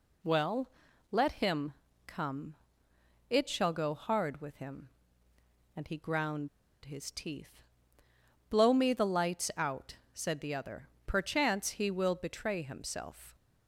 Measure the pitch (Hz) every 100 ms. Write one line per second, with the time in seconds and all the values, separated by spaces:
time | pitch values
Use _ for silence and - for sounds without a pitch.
0 | _ _ 165 160 156 233 262 _ _ _
1 | _ 208 294 - 202 151 147 - _ _
2 | - - 147 139 156 - _ _ _ _
3 | _ _ _ 269 285 - 180 165 151 151
4 | - 220 160 143 147 - 135 139 139 _
5 | _ _ _ _ _ _ _ - 147 156
6 | - 160 156 151 147 _ _ _ 139 143
7 | - - 175 139 156 - - _ _ -
8 | _ _ _ _ _ 214 226 262 262 240
9 | 202 180 175 175 - - 151 135 - -
10 | _ - - 151 147 139 127 104 - _
11 | - 196 - 302 277 202 - - 202 185
12 | 185 180 170 - 220 190 135 123 - -
13 | 73 - - _ _ _